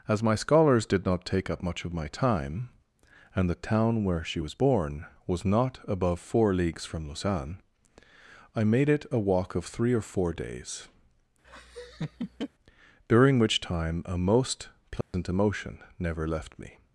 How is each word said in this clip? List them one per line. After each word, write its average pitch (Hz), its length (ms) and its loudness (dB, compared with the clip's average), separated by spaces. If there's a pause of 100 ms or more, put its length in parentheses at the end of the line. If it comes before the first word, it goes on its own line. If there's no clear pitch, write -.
As 110 160 2
my 110 120 4
scholars 139 500 4
did 95 200 2
not 90 200 0
take 95 240 -2
up 85 120 -4
much 87 240 -6
of 85 80 -6
my 80 140 -6
time, 101 640 -2 (680)
and 92 140 2
the - 200 -6
town 113 340 2
where 87 200 0
she - 160 -6
was 76 180 -6
born 87 540 0 (200)
was 90 180 -2
not 113 440 0
above 90 320 0
four 110 320 2
leagues 87 320 0
from 80 240 -8
Lausanne, 82 520 -4 (960)
I 110 100 0
made 127 240 4
it 147 220 0
a 123 80 0
walk 92 360 0
of 87 100 -2
three 120 280 -2
or 110 100 0
four 87 300 -2
days; 62 560 -12 (2250)
during 127 320 6
which 110 200 2
time 82 460 -4
a 90 120 -4
most 101 520 2 (200)
pleasant - 380 -6
emotion 98 560 -2 (160)
never 82 280 -2
left 80 300 -6
me. - 200 -16 (180)